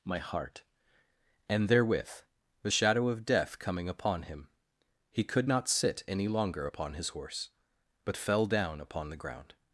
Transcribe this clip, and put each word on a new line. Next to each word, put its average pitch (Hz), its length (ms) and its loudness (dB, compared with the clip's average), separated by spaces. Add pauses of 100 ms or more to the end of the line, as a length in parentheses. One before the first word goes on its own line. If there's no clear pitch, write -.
My 90 160 -2
heart!" - 440 -4 (840)
And 104 220 2
therewith, 113 540 4 (400)
the 104 80 0
shadow 110 400 4
of 113 160 -4
death 101 340 2
coming 90 280 -2
upon 90 360 -2
him, 73 260 -12 (640)
he 113 120 0
could 131 260 0
not 131 220 2
sit - 380 0
any 98 220 -2
longer 92 380 0
upon 73 300 -6
his - 140 -6
horse, - 420 -10 (540)
but 101 120 -2
fell 107 300 2
down 92 340 0
upon 76 280 -6
the 78 80 -10
ground. 64 380 -12 (200)